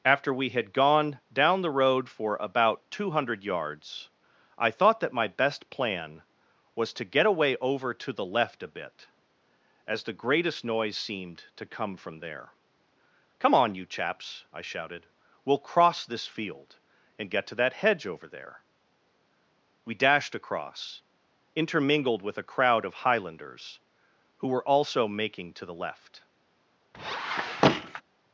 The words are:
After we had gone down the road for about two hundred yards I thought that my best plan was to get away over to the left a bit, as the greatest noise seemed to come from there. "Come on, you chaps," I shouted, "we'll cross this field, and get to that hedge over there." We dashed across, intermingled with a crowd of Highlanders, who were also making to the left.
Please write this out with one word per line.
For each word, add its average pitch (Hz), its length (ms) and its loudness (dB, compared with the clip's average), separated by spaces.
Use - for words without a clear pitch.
After 139 300 4
we 131 160 -2
had 110 240 -2
gone 147 460 4
down 156 300 4
the 175 80 -2
road 131 400 2
for 107 280 -2
about 110 520 2
two 202 220 -4
hundred 120 320 -2
yards 78 640 -6
I 113 140 2
thought 220 280 4
that 127 140 -4
my 117 140 0
best 135 420 -2
plan 85 540 -4
was 113 180 -2
to 120 120 -8
get 139 200 2
away 156 320 2
over 127 380 -2
to - 180 -8
the 101 120 -4
left 107 360 -2
a 90 60 -10
bit, 78 400 -16
as 110 160 -4
the 113 100 -8
greatest 147 500 -2
noise 110 340 -2
seemed 92 500 -10
to - 100 -12
come 101 300 -8
from 80 240 -14
there. 76 360 -14
"Come 269 140 4
on, 117 220 6
you 92 100 -10
chaps," - 680 -6
I 82 80 -12
shouted, 85 460 -10
"we'll 139 160 2
cross - 460 4
this 117 220 -8
field, 76 520 -10
and 104 120 -8
get - 180 0
to - 80 -12
that 123 180 2
hedge 185 340 0
over 80 200 -10
there." 65 360 -18
We 113 100 -10
dashed 139 400 2
across, - 680 -8
intermingled 143 680 2
with 101 160 -6
a 104 120 -10
crowd 120 360 4
of - 200 -8
Highlanders, 80 760 -2
who 135 100 -4
were 127 180 0
also 139 440 4
making 104 460 -6
to 95 100 -12
the 87 100 -12
left. - 480 -12